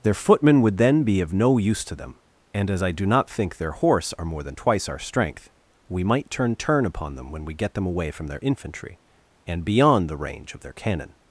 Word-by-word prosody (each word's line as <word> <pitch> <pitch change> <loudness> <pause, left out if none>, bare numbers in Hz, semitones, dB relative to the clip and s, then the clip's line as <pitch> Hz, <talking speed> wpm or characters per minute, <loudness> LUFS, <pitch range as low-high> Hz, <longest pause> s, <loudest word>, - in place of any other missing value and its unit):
Their 105 - +3
footmen 150 - +6
would 110 -5 +2
then 135 +6 +5
be 100 -6 +2
of 85 -1 -5
no 120 +7 +4
use 110 -1 0
to - - -10
them - - -15 0.4
and, 100 -1 -2
as 95 -1 -2
I 95 - +1
do 95 +4 -5
not 125 +7 +3
think 105 -6 -4
their - - -5
horse - - +1
are 85 - -7
more 80 -2 -7
than - - -12
twice - - 0
our - - -8
strength, - - -3 0.4
we 90 0 -4
might 120 +9 0
turn 120 -3 -1
turn 150 -3 +2
upon 75 -9 -7
them 65 +2 -14
when 80 -1 -11
we 80 - -9
get 100 +6 -5
them 100 - -3
away 90 -4 -3
from 80 - -11
their 75 - -9
infantry, 135 +1 -6 0.5
and 85 -1 -5
beyond 110 - +5
the 80 - -8
range 75 0 -10
of - - -17
their - - -16
cannon." - - -5
100 Hz, 240 wpm, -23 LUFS, 85-120 Hz, 0.5 s, footmen